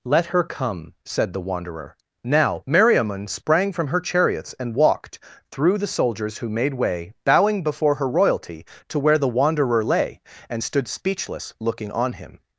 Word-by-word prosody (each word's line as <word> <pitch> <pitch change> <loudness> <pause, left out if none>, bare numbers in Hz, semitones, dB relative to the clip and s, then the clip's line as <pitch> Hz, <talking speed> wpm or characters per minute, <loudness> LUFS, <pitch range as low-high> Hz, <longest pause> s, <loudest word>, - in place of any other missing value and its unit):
"Let 150 +7 +3
her 180 -1 +4
come," 105 - -6
said - - -1
the 95 - -5
Wanderer. 90 -4 -7 0.3
Now 150 +5 +2
Meriamun 115 - +4
sprang 165 - +1
from 165 -5 -3
her 180 - +1
chariots 180 +1 0
and 120 -2 -5
walked, 150 +6 +2 0.3
through 175 +8 +2
the 205 - -2
soldiers 110 - -2
who 120 - -5
made 120 +6 -1
way, 90 -7 -3
bowing 200 +8 +4
before 150 -1 +1
her 135 -2 -2
royalty, 85 -8 0 0.2
to - - -4
where 150 +2 +4
the 140 - +1
Wanderer 130 -2 +2
lay, - - 0 0.3
and 115 -1 -4
stood 135 -2 -1
speechless 190 - -5
looking 110 -2 -4
on 120 +2 -1
him. - - -16
130 Hz, 165 wpm, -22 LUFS, 110-155 Hz, 0.3 s, her